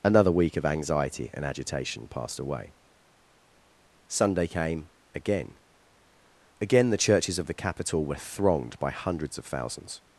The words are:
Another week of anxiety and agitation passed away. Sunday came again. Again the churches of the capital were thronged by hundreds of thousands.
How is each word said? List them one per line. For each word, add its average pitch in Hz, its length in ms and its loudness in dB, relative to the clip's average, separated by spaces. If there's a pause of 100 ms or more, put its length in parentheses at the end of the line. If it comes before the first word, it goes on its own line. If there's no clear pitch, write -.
Another 101 280 8
week 85 260 4
of 78 80 -2
anxiety 73 680 0
and 73 120 -6
agitation 67 600 -6
passed - 320 -8
away. 67 340 -8 (1300)
Sunday 90 400 2
came 82 420 -4 (240)
again. - 440 -4 (1040)
Again 123 280 6
the 104 80 2
churches 92 400 2
of 82 80 -4
the 82 80 -6
capital 82 520 -2
were 71 100 -4
thronged 76 640 0
by 69 120 -2
hundreds 80 460 -6
of 69 60 -12
thousands. 67 580 -8 (160)